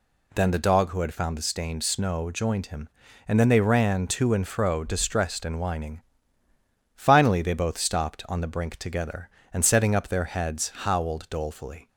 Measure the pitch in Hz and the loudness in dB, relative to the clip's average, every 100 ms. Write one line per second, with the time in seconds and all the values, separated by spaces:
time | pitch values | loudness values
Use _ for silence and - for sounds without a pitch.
0 | _ _ _ - 95 87 98 95 90 92 | _ _ _ 2 2 2 4 4 4 -2
1 | 82 - 82 80 - - 82 80 - - | -4 -2 -4 -2 -6 -6 -6 -4 -4 -2
2 | 95 85 82 85 113 104 - 73 76 _ | -2 -2 -4 -4 -2 -2 -6 -10 -12 _
3 | - - - 107 117 117 104 120 107 95 | -20 -18 0 4 6 6 6 4 4 0
4 | 90 - 123 104 92 - 101 80 78 95 | -2 0 2 2 0 0 0 0 -2 -4
5 | - 113 92 - 82 82 87 82 76 78 | 0 0 -2 -4 -6 -4 -4 -4 -8 -12
6 | _ _ _ _ _ _ _ _ _ _ | _ _ _ _ _ _ _ _ _ _
7 | - 143 143 90 85 85 90 - - 87 | 6 6 6 2 0 0 -2 -2 -2 -2
8 | 78 - - 90 82 87 82 - 90 87 | -2 -6 -8 -4 -4 -6 -8 -8 -8 -6
9 | 80 - - _ _ 92 - 113 107 104 | -6 -10 -16 _ _ -2 2 4 4 0
10 | - 92 85 90 85 78 - - 104 92 | 0 -4 -2 -4 -4 -4 -8 -6 -2 0
11 | 82 80 - 82 78 - 67 76 _ | 0 -6 -6 -6 -6 -8 -16 -16 _